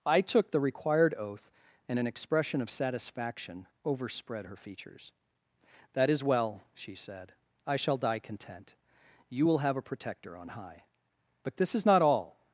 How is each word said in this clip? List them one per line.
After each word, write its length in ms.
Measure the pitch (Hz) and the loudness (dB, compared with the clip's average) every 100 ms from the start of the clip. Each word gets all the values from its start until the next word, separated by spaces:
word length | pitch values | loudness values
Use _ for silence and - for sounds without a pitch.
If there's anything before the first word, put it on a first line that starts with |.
"I 160 | - 170 | 4 2
took 300 | 190 240 - | 4 0 2
the 80 | 151 | 0
required 540 | 139 - 156 156 165 | 0 -2 0 4 4
oath, 380 | 123 104 104 _ _ _ _ - | 2 -8 -10 _ _ _ _ -4
and 120 | 123 | -2
an 80 | 120 | -2
expression 520 | - - 160 151 143 | -6 0 0 0 -4
of 120 | 117 | -4
satisfaction 960 | - 131 123 - - 117 - - 87 98 _ | -4 -4 -4 -8 -6 -8 -8 -12 -14 -16 _
overspread 600 | 151 135 123 - - 113 92 | -4 -4 -4 -8 -8 -10 -10
her 80 | |
features. 560 | 98 107 95 - - - _ _ _ _ _ _ - _ | -14 -14 -14 -16 -20 -20 _ _ _ _ _ _ -20 _
"'That 160 | 131 135 | 0 2
is 140 | 151 | 2
well,' 400 | 139 123 113 104 _ | 4 2 2 -4 _
she 220 | - - | -18 -14
said; 380 | 98 - 95 92 _ _ _ - | -14 -14 -14 -16 _ _ _ -4
'I 80 | |
shall 220 | 139 - 135 | -2 0 0
die 220 | 123 113 | 0 -2
content. 560 | - 104 - 90 - _ _ _ _ _ _ | -6 -12 -12 -16 -20 _ _ _ _ _ _
You 160 | 123 | 2
will 140 | 160 156 | 2 4
have 180 | 139 135 | 0 -2
a 60 | |
protector 560 | - 127 117 92 95 87 | -6 -8 -8 -10 -14 -14
on 120 | 85 | -14
high. 340 | 120 92 80 _ _ _ _ _ _ | -14 -14 -18 _ _ _ _ _ _
But 140 | 135 - | -10 -2
this 180 | 185 226 | -2 4
is 80 | |
not 180 | 208 190 | 6 8
all. 380 | 151 123 85 _ _ | 8 4 0 _ _